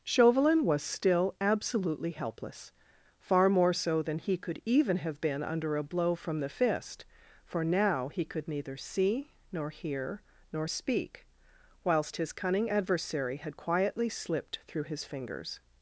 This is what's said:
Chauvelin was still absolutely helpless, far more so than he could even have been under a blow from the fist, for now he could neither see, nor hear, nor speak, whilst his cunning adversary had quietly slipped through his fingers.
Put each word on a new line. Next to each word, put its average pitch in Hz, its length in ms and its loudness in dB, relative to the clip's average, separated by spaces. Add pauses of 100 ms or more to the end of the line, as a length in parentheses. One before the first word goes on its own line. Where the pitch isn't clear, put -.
Chauvelin 269 600 6
was 151 160 2
still 185 580 2
absolutely 196 720 0
helpless, - 600 -8 (480)
far 190 300 4
more 180 240 6
so 160 280 0
than 156 180 -2
he 185 180 0
could 175 280 -6
even 233 320 4
have 147 240 -4
been 143 220 0
under 156 340 -2
a 151 60 0
blow 175 320 0
from 160 240 -4
the 139 100 -2
fist, - 560 -2 (400)
for 165 180 -2
now 165 440 2
he 160 180 -4
could 156 220 -6
neither 143 300 -6
see, 202 540 -2 (200)
nor 151 180 -4
hear, 147 520 -6 (300)
nor 156 160 -2
speak, - 600 -4 (580)
whilst 160 320 0
his 165 160 -4
cunning 196 380 -2
adversary 165 720 -2
had 151 200 -10
quietly 196 520 -2
slipped - 580 -6
through 151 160 -6
his 147 200 -8
fingers. - 560 -10 (220)